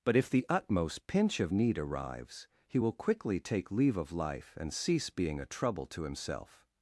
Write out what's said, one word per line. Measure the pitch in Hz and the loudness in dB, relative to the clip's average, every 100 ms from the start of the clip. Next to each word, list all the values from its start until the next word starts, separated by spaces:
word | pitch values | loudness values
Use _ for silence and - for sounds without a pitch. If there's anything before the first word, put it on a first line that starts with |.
But | - | 4
if | 120 135 | 2 4
the | 131 - | 2 4
utmost | 180 - 95 82 - | 0 2 2 2 -4
pinch | - 190 214 - | 0 2 2 2
of | 90 | 0
need | 98 117 78 | 2 2 2
arrives, | 73 69 67 62 62 - - _ _ | -2 -4 -4 -8 -12 -16 -18 _ _
he | 127 | 0
will | 113 | 0
quickly | - - 220 120 90 | 0 0 0 0 -2
take | - 104 - | 0 -2 0
leave | 101 139 95 | 2 2 2
of | 76 | -4
life | 85 78 67 - - | -4 -4 -4 -10 -8
and | 80 | -6
cease | - - 170 - | -4 0 0 0
being | - 85 73 | -2 -2 -2
a | |
trouble | 67 - 127 90 67 | -6 -4 -2 -2 -8
to | - | -6
himself. | 78 71 - 73 - - _ _ | -6 -6 -6 -8 -10 -20 _ _